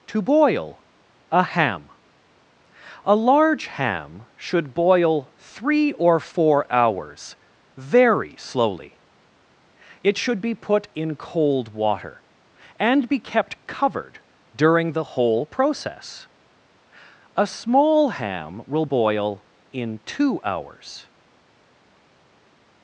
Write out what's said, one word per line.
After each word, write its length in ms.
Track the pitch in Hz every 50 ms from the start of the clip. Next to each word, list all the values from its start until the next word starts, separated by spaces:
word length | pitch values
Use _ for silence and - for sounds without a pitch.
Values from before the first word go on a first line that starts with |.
| _
To 140 | - - 214
Boil 640 | 185 214 285 311 302 262 165 101 80 76 - _ _ _ _ _ _ _ _ _ _ _
a 140 | 160 180 180
Ham. 460 | - - 180 156 123 98 80 73 - - _ _ _ _ _ _ _ _ _ _ _ _ _ _ _ _ - - - - - -
A 120 | - 208
large 520 | 214 226 247 269 294 311 320 311 - -
ham 560 | - - - 135 117 95 82 76 71 80 95 117 _ _
should 380 | - - - - 170 156 139 120
boil 580 | 165 170 180 185 180 170 160 160 151 131 - _
three 540 | _ - - - - 208 285 302 302 302 294 -
or 260 | - 170 170 170 156
four 520 | - - - 175 160 156 147 139 - -
hours 640 | 120 123 120 117 101 90 76 76 76 - - - - _ _ _ _ _ _ _ _
very 580 | 135 131 135 175 247 254 240 208 143 95 - -
slowly; 640 | - - - - 131 117 107 95 78 71 71 _ _ _ _ _ _ _ _ _ _ _ _ _ _ _ _ _ _ - - - _
it 160 | - 196 196
should 220 | - - 247 240 190
be 140 | 202 233 226
put 340 | - - - 208 208 208 - _
in 200 | 151 160 160 151
cold 580 | - - - - 170 151 147 139 131 120 107 104
water, 500 | 107 107 107 104 95 - 78 - - _ _ _ _ _ _ _ _ - - -
and 320 | _ 202 226 262 285 240 -
be 100 | 285 233
kept 380 | - - - 226 - - - _ _
covered 540 | - - - 285 269 160 98 67 65 - - _ _ _ _ _ _ _
during 380 | 107 147 160 165 165 165 165 139
the 260 | 160 156 - - 131
whole 260 | 120 117 110 113 147
process; 840 | _ - - 262 302 294 - - - 73 - - - - - - _ _ _ _ _ _ _ _ _ _ _ _ _ _ - - - - _ _ _ _
a 100 | - 208
small 640 | 196 - - - 226 240 269 294 311 311 302 302 254
ham 540 | 165 - 120 101 95 87 78 78 90 110 -
will 200 | - 139 156
boil 640 | 156 143 143 123 110 107 107 104 104 104 101 101 _ _ _ _ _ _
in 280 | - 131 120 113 110 107 _
two 340 | - - - 294 277 220 - -
hours. 640 | 104 95 82 71 69 73 - - - - - - _ _ _ _ _ _ _ _ _ _ _ _ _ _ _ _ _ _ _ _ _ _ _ _ _ _ _ _ _ _ _ _ _ _ _